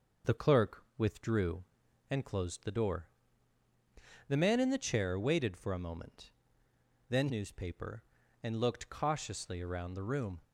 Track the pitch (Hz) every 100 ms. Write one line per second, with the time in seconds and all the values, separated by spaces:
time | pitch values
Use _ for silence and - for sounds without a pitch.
0 | _ _ - 110 - 135 101 - _ -
1 | 107 - - 110 90 87 - _ _ _
2 | _ 139 - 101 87 - - 101 107 82
3 | - _ _ _ _ _ _ _ _ -
4 | - - - 139 180 240 262 269 - 113
5 | 95 92 117 165 117 90 104 90 87 82
6 | - - - _ _ _ _ _ _ _
7 | _ 123 143 113 98 - 90 - 95 110
8 | _ _ _ _ 117 113 123 - - -
9 | 151 151 - 101 - 90 87 87 87 92
10 | 98 143 110 87 _